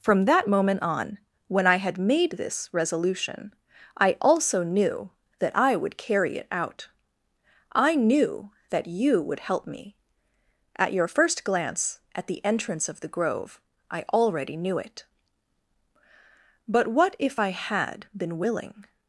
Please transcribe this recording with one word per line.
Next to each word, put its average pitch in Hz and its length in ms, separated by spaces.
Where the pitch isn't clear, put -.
From 190 240
that 302 240
moment 196 340
on 147 360
when 185 200
I 180 80
had 185 220
made 285 340
this - 400
resolution, 175 800
I 196 240
also 269 420
knew 180 460
that - 160
I 247 200
would 151 220
carry 196 400
it - 120
out. - 380
I 294 220
knew 247 560
that - 180
you 196 340
would 143 180
help - 280
me, - 300
at 185 160
your 175 140
first 320 380
glance - 560
at - 120
the - 180
entrance 202 440
of 151 100
the - 80
grove - 520
I 165 140
already 180 420
knew 175 220
it." - 280
"But 226 220
what 320 280
if - 240
I 202 100
had 185 680
been 170 220
willing?" 202 480